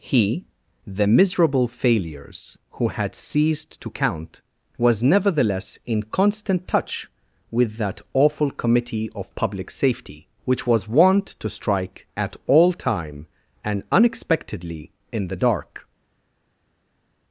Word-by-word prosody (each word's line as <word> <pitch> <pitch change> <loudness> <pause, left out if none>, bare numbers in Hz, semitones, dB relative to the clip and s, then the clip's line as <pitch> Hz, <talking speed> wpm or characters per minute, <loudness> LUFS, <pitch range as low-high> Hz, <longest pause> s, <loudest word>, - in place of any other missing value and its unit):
He, 120 - +1 0.4
the 100 0 -1
miserable 140 - +4
failures 95 - -2
who - - -1
had - - -4
ceased 155 +1 +1
to - - -8
count 80 +1 -3 0.4
was 120 -2 +3
nevertheless 140 - +2
in 110 -3 -1
constant 190 - 0
touch - - -2 0.4
with 115 -2 0
that 105 -2 -3
awful 150 +1 +3
Committee 120 -3 -1
of 95 -3 -9
Public 100 -4 -3
Safety 120 - -2 0.2
which 130 0 0
was 115 -4 +2
wont 185 - +5
to 110 - -4
strike 95 -2 -3
at - - -3
all 170 +5 +6
time 80 - -4 0.4
and 105 -2 -3
unexpectedly 160 - 0 0.2
in 100 -4 -2
the - - -5
dark. - - -2
120 Hz, 120 wpm, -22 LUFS, 100-155 Hz, 0.4 s, all